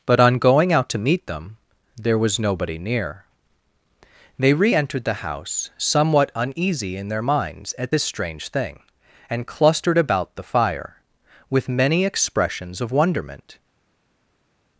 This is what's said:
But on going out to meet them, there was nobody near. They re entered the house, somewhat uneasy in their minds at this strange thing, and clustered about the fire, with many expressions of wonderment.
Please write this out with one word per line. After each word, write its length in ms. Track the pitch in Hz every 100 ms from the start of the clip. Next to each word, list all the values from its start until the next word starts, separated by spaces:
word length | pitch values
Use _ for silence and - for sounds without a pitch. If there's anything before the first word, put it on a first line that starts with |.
| -
But 120 | 123
on 200 | 123 120
going 340 | 127 135 180
out 160 | 156 127
to 80 | 110
meet 300 | 117 180 -
them, 300 | 78 90 110 _ _ _
there 220 | - 113 110
was 220 | 113 -
nobody 400 | 107 90 85 82
near. 460 | 95 120 82 78 _ _ _ _ _ _ _ _ _ _ _ -
They 160 | 135
re 220 | 147 214
entered 300 | 175 143 135
the 220 | 117 101
house, 460 | 90 73 - - - _
somewhat 540 | - 147 156 151 143
uneasy 600 | 113 123 151 185 151 98 92
in 120 | 101
their 140 | 107
minds 520 | 123 147 85 80 80 -
at 140 | 127
this 160 | 156
strange 460 | - - 87 80 -
thing, 320 | 139 101 - _ _ _ _ _
and 180 | 120 117
clustered 500 | - 151 160 - 165
about 380 | 147 98 87 -
the 80 |
fire, 520 | - 123 110 76 - _ _ _ _ - _
with 200 | 135 -
many 360 | 123 135 170 190
expressions 760 | - - - 85 - 90 92
of 100 | 117
wonderment. 680 | 135 175 139 71 69 _ - _ _ _ _ _ _ _ _ _ _ _